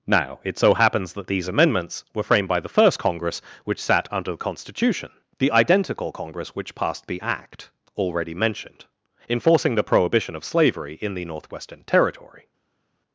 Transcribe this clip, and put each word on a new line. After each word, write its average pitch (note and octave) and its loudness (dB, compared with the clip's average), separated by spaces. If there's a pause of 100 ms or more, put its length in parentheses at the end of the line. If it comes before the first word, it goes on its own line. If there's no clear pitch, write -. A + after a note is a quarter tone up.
Now, C#2 2
it F#2+ -4
so G#2+ 6
happens G2+ 0
that G2 -10
these F#2 -2
amendments G2+ 0 (120)
were G#2+ -2
framed G2+ 2
by F2+ 2
the E2+ -8
first - 4
Congress E2+ -2 (240)
which G#2 -4
sat F2+ 2
under F#2 -4
the E2 -6
Constitution - -4 (280)
the C3 2
identical A#2 2
Congress E2 -10
which - -8
passed - -4
the F2 -6
act, - -8 (260)
already E2+ -2
mentioned, - -6 (420)
enforcing C3+ 2
the G#2+ 2
prohibition F#2 2
of D#2 -10
slavery E2+ 0
in G2+ -6
the F2+ -6
Northwestern D#2+ -12
Territory. - 0 (680)